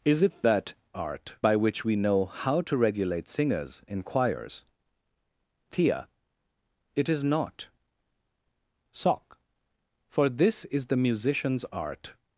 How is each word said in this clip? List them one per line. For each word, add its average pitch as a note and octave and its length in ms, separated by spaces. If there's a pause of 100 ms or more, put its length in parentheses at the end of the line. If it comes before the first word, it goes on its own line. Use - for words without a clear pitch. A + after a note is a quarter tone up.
Is D3+ 180
it F#3+ 200
that G#2+ 320 (200)
art, D#2 460
by G#2+ 160
which G#2+ 280
we A2 120
know G2+ 300
how C#3+ 360
to D3+ 140
regulate G2+ 520
singers F#2+ 600
in G2 140
choirs? F2 600 (1040)
Thea. A2 380 (880)
It C#3+ 120
is D3 160
not. C#3+ 440 (1200)
Soc. - 460 (680)
For C#3 220
this D#3 360
is C3+ 200
the C3+ 100
musician's B2+ 760
art. D#2 420 (240)